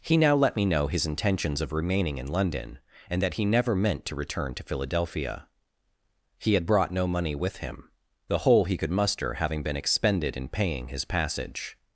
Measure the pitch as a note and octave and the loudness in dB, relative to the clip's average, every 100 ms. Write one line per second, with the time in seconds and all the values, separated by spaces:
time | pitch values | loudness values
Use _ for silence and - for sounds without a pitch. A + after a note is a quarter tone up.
0 | - D#3+ D3+ C#3+ C3+ - G2+ D#2 C#2+ E2 | 4 4 6 6 4 4 2 4 2 0
1 | D#2 D2+ G#2 F#2+ D#2+ C#2+ D2 D#2 F2 F#2+ | -2 0 0 0 0 -2 -2 -2 0 0
2 | E2+ C#2 C2+ E2+ F#2+ C#2 A1+ - _ - | 0 -2 -2 0 0 -2 -8 -14 _ -20
3 | - F2+ F#2 G2+ G#2 A#2 B2 F#2+ G#2 D2 | -4 -2 -2 0 2 2 2 0 0 -2
4 | - C#2 D2 - C#2 - - C#2 C2+ E2+ | -6 -6 -6 -4 -4 -6 -6 -6 -2 -2
5 | E2+ D#2 C2 G1+ - _ _ _ _ _ | -2 -4 -6 -8 -14 _ _ _ _ _
6 | _ _ _ _ A2 G2 E2+ G#2 E2+ F2+ | _ _ _ _ 0 2 4 2 2 0
7 | F#2 F2+ E2 D2 F2+ - C2+ - - _ | 0 0 0 0 -2 -2 -8 -8 -16 _
8 | _ _ _ E2+ C3+ A#2 F2+ F2+ D2+ F#2+ | _ _ _ 0 6 6 4 0 0 2
9 | G2+ - B1+ A#1 D#2+ D#2 C#2+ C#2+ - - | 0 0 -4 -2 -2 -2 -4 -4 -2 0
10 | A2 G2 D2 B1 C2 - F#2+ C#2 B1 C2+ | 2 2 -2 -4 -6 -2 -2 -2 -6 -8
11 | - F2 D#2 - B1+ - - - _ | -4 -2 -2 -4 -8 -8 -12 -14 _